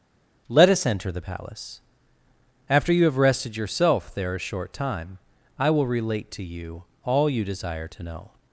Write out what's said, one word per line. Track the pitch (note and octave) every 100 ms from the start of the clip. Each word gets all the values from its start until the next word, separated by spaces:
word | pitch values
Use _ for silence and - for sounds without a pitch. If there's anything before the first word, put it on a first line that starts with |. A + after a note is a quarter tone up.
| _ _ _ _ -
Let | A#2 F#3
us | F3+
enter | C3 G2+ G2
the | F2
Palace. | F2+ F2+ - - - - _ _ _ _ _ _ _ _ _
After | C#3+ D#3
you | F3
have | E3+ C3
rested | C3+ B2+ B2 G#2+
yourself | G#2 - E3+ A2+ -
there | - F#2
a | F2+
short | - G2+ F2+
time | - C#3 F#2+ F2 F#2+ _ _ _ -
I | C#3
will | D#3
relate | B2+ A#2+ A2+ G#2+ -
to | -
you | F2+ E2+ E2+ E2+ - _
all | - C3 D3+
you | B2
desire | G2 F#2+ F2+ D#2+ D#2+
to | -
know. | E2+ E2 F#2+ _ _